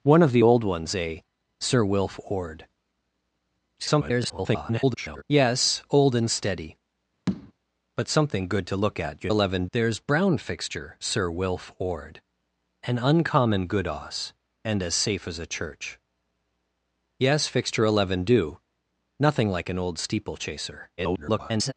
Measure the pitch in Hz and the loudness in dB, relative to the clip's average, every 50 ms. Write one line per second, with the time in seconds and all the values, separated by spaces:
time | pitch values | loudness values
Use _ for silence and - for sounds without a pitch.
0 | _ 139 151 170 175 143 120 120 110 117 120 120 113 98 90 82 80 80 - 92 | _ 8 8 8 8 8 6 6 8 8 6 6 4 0 -2 -2 -4 -4 -4 -2
1 | 85 82 80 - _ _ _ _ _ _ _ _ - - - 123 107 98 101 98 | -2 -4 -6 -8 _ _ _ _ _ _ _ _ -4 0 2 2 2 2 2 0
2 | 95 98 - - - - 104 95 87 80 80 82 - _ _ _ _ _ _ _ | 0 -2 -6 -12 -10 -6 -6 -6 -6 -8 -12 -16 -20 _ _ _ _ _ _ _
3 | _ _ _ _ _ _ _ _ _ _ _ _ _ _ _ _ - - 156 151 | _ _ _ _ _ _ _ _ _ _ _ _ _ _ _ _ -2 2 2 2
4 | 147 - 123 123 113 - - - 95 - 113 - - - 113 117 - 135 113 - | 2 0 -2 -2 -2 -4 -6 -6 -2 -2 -2 -2 -2 -4 -4 0 0 0 -2 -2
5 | - - - - - - 143 143 131 120 123 123 - - - - - _ - 143 | -10 -12 -12 -14 -6 0 2 2 4 2 2 0 0 -2 -2 -4 -4 _ 2 4
6 | 139 139 117 120 117 113 - - - 104 92 85 80 80 - _ _ _ _ _ | 4 4 4 2 0 0 -2 -2 -4 -4 -4 -6 -8 -14 -14 _ _ _ _ _
7 | _ _ _ _ _ - - - - - _ _ _ _ _ _ _ _ _ - | _ _ _ _ _ -4 -4 -4 -12 -20 _ _ _ _ _ _ _ _ _ -6
8 | 113 - - 156 151 143 - 98 95 92 107 101 87 - 98 95 104 101 - - | -4 0 2 2 2 2 0 -4 -2 -2 -2 -2 -2 -2 -2 0 0 0 -2 -2
9 | 85 73 76 - - 92 107 107 101 90 95 92 92 90 - 120 113 117 110 - | -6 -6 -8 -6 -4 -2 0 2 2 2 0 -2 -2 -2 -2 0 0 0 -2 -4
10 | _ - 143 156 196 196 156 - - - 90 - - - - 87 71 73 - _ | _ 0 0 2 2 2 0 0 -2 -6 -8 -8 -8 -10 -8 -10 -12 -14 -16 _
11 | - - - 117 95 87 82 87 95 95 92 - - - - _ 95 92 87 76 | -8 -4 -2 -2 -2 -2 -2 -2 -2 -2 -2 -4 -8 -18 -10 _ -6 -6 -6 -8
12 | 71 76 80 - _ _ _ _ _ _ _ _ _ _ _ _ - - 123 120 | -10 -16 -18 -20 _ _ _ _ _ _ _ _ _ _ _ _ -4 -4 -2 0
13 | 117 135 156 170 151 - - 143 123 113 107 95 92 85 107 101 90 85 73 73 | 2 4 4 4 2 2 2 2 4 4 2 2 0 0 -2 -2 -2 -2 -6 -8
14 | 67 - - - - - _ _ _ _ _ _ _ 113 107 101 90 85 - - | -10 -12 -10 -10 -10 -12 _ _ _ _ _ _ _ -4 -2 -2 -2 -2 -2 -2
15 | - 117 101 90 - - 82 82 82 - - - 92 76 71 _ - - - _ | -2 -2 -4 -4 -6 -8 -8 -8 -10 -10 -8 -8 -8 -8 -10 _ -14 -16 -16 _
16 | _ _ _ _ _ _ _ _ _ _ _ _ _ _ _ _ _ _ _ _ | _ _ _ _ _ _ _ _ _ _ _ _ _ _ _ _ _ _ _ _
17 | _ _ _ _ 127 131 147 151 - - - 127 - - - - 113 110 107 104 | _ _ _ _ 2 2 2 2 0 0 -2 -2 -2 0 0 2 4 4 4 2
18 | 98 92 95 92 92 101 123 113 82 76 - - _ _ _ _ _ _ _ _ | 2 2 0 -2 4 4 4 4 4 0 -6 -12 _ _ _ _ _ _ _ _
19 | _ _ _ _ 135 151 147 - 113 104 92 87 85 - 90 92 90 90 82 - | _ _ _ _ 2 2 2 2 0 0 0 -2 -4 -4 -4 -2 -4 -4 -4 -6
20 | - - - 107 - - 78 - - - 78 - - - - - - _ _ - | -6 -4 -4 -4 -4 -6 -10 -8 -10 -10 -8 -10 -10 -12 -12 -16 -20 _ _ -6
21 | 92 87 90 - - - 110 101 - - 113 107 - 135 131 | -4 -2 -2 -4 0 -2 -2 -2 -2 -4 -2 -2 -2 -2 -4